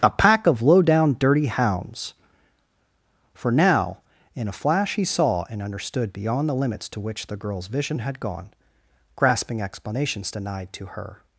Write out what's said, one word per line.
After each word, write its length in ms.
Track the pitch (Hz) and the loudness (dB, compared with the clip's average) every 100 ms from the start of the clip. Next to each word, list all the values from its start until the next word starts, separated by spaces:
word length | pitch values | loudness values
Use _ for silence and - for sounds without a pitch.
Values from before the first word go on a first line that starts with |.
"A 60 | 110 | 2
pack 380 | - 202 220 185 | 6 4 6 4
of 140 | 117 | 4
low 200 | 120 185 | 6 6
down, 340 | 165 160 156 131 | 6 4 4 4
dirty 260 | 135 147 | 2 2
hounds!" 680 | 143 - 117 92 95 - - _ _ _ _ _ _ _ _ _ _ _ _ | 0 0 0 0 -6 -12 -14 _ _ _ _ _ _ _ _ _ _ _ _
For 180 | - 123 | -4 0
now, 480 | 123 185 135 92 87 _ _ _ | 4 4 4 0 -8 _ _ _
in 120 | - 107 | -8 -8
a 60 | |
flash, 420 | - 143 175 202 | -2 0 0 0
he 100 | - | -2
saw 400 | 190 - 143 90 85 | -2 0 2 0 -4
and 120 | 107 | -6
understood 520 | 101 98 - 135 110 | -6 -8 -6 -4 -4
beyond 340 | 98 104 127 156 | -4 -4 -2 -2
the 80 | |
limits 340 | 131 135 92 - | -2 -2 -4 -10
to 100 | 110 | -8
which 280 | 107 110 - | -8 -8 -10
the 100 | 104 | -8
girl's 300 | 104 98 90 | -6 -8 -6
vision 320 | 131 143 151 | -6 -4 -6
had 200 | 117 131 | -6 -6
gone, 320 | 113 87 98 _ _ _ _ _ _ | -8 -8 -12 _ _ _ _ _ _
grasping 460 | - 135 120 - 113 | 2 2 2 -2 -4
explanations 720 | 98 - 110 113 143 104 98 | -6 -8 -6 -4 -4 -4 -8
denied 420 | 107 98 98 92 | -8 -6 -8 -10
to 120 | - 95 | -12 -12
her. 360 | - 95 92 _ | -12 -12 -16 _